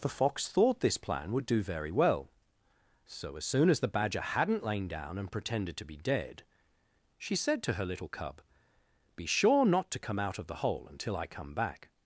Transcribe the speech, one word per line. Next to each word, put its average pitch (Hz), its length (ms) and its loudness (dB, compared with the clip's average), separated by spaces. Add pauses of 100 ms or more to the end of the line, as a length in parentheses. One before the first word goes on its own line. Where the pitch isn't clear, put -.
The 143 80 0
fox - 380 0
thought 240 320 4
this - 180 2
plan 78 340 -4
would 127 140 -2
do 113 160 2
very 80 300 -4
well; 110 380 2 (760)
so, - 300 -10
as 78 100 -8
soon 139 240 4
as - 120 2
the 127 60 0
badger 104 340 0
hadn't 196 420 0
lain 104 240 -2
down 80 320 -6
and 101 120 -6
pretended 101 460 -4
to - 80 -10
be 76 100 -12
dead, 78 460 -4 (800)
she - 160 -4
said 294 280 0
to - 100 -2
her 92 120 -2
little 90 220 -6
Cub: - 340 -8 (760)
"Be 85 120 -8
sure 269 360 8
not 185 280 4
to - 80 -4
come 104 180 -2
out 101 220 0
of 85 80 -8
the 85 80 -6
hole 98 340 0
until 92 260 -4
I 85 120 -4
come 73 260 -10
back. 92 360 -4 (160)